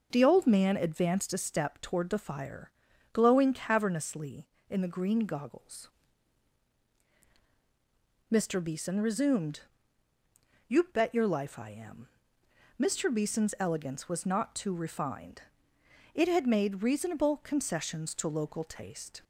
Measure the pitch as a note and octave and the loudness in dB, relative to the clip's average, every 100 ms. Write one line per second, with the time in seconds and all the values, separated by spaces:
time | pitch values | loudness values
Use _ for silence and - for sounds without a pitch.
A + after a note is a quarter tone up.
0 | _ B3 C4 F#4 C#4 G3 F#3+ G3+ E3+ D#3 | _ 6 8 8 6 6 4 2 0 0
1 | F3 F#3+ - F#3 - E3+ D3 - - F3+ | 0 0 -2 -6 -2 -2 -2 -6 -4 -2
2 | F3 G#3+ - C#3 C3+ A2 - _ _ _ | -2 -4 -4 -8 -8 -12 -16 _ _ _
3 | _ - A#3 C4 C4+ B3+ - A3 G#3 E3 | _ 4 6 8 4 0 0 2 2 -2
4 | - D#3 D3 A#2+ - _ _ G3 F#3 F3+ | -6 -10 -10 -12 -18 _ _ -4 -4 -4
5 | F#3 A3+ G#3 D3+ C#3+ - _ - - _ | 0 0 0 -4 -8 -16 _ -18 -18 _
6 | _ _ _ _ _ _ _ _ _ _ | _ _ _ _ _ _ _ _ _ _
7 | _ _ _ _ _ _ _ _ _ _ | _ _ _ _ _ _ _ _ _ _
8 | _ _ _ A3 - F#3+ E3 D#3 - G3 | _ _ _ 0 2 -4 -4 -6 -4 -2
9 | A3 G3+ C#4+ A#3+ D#3 D3 - _ _ _ | -2 0 2 2 0 -8 -16 _ _ _
10 | _ _ _ _ _ _ _ C4 F4 A3 | _ _ _ _ _ _ _ 0 2 0
11 | A3 A#3 A3 D3+ C#3 - A2 G#2+ G#2+ G2+ | 2 2 2 0 -4 -10 -14 -14 -16 -18
12 | C3+ _ _ _ _ _ _ - D#4+ - | -20 _ _ _ _ _ _ -2 -2 0
13 | F#4 A3 G#3 - G#3+ - F#3 D#3+ D3 C3+ | 0 0 0 0 0 0 -2 0 -4 -8
14 | - E3+ F#3+ F#3+ - - G3+ F3 D#3+ - | -6 -4 0 -2 -2 -6 -6 -4 -6 -4
15 | C#3+ F2 E2+ - - _ _ _ _ - | -6 -6 -12 -18 -20 _ _ _ _ -20
16 | - - E4+ F4 B3+ G#3+ G3+ G3 A3+ C#4+ | -10 -2 2 2 2 2 2 0 0 0
17 | F4+ D#4+ D4 D4 - D4+ - D#3+ - D#3+ | -2 0 0 0 -2 -2 0 -4 -4 -6
18 | D#3+ - E3 D#3 D3+ E3 D#3+ - G2+ B2+ | -6 -4 -4 -2 -4 -6 -10 -12 -14 -14
19 | - - | -16 -16